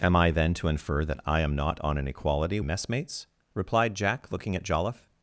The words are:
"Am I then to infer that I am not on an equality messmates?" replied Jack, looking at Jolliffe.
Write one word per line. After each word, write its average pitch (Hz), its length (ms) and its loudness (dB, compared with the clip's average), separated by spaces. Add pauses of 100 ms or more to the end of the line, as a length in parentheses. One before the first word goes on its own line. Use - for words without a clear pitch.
"Am 90 140 4
I 85 160 6
then 82 240 4
to - 120 -4
infer 76 380 0
that 73 200 -4
I 78 160 2
am 73 140 0
not 71 260 -2
on 76 160 0
an 69 100 -2
equality 76 560 -2
messmates?" - 640 -6 (260)
replied 113 400 0
Jack, 98 380 -2
looking 95 260 -4
at - 60 -4
Jolliffe. 87 460 -2 (140)